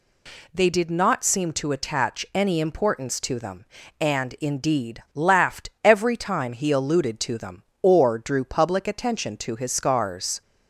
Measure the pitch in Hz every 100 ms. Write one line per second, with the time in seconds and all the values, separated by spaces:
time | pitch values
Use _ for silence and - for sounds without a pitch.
0 | _ _ - - - - 185 175 170 170
1 | 196 262 - 196 175 - 151 139 - 147
2 | 117 - - 196 202 165 156 - 208 -
3 | 131 - - 123 110 90 - - - _
4 | 156 139 127 - 147 143 151 151 117 113
5 | - 139 170 190 143 - - _ 202 208
6 | 240 233 - 175 123 117 147 139 135 170
7 | 139 110 - 113 98 90 _ _ 185 180
8 | 127 113 - 139 127 - 160 190 190 -
9 | 247 226 - - - 113 123 - 147 131
10 | 101 90 - - _ _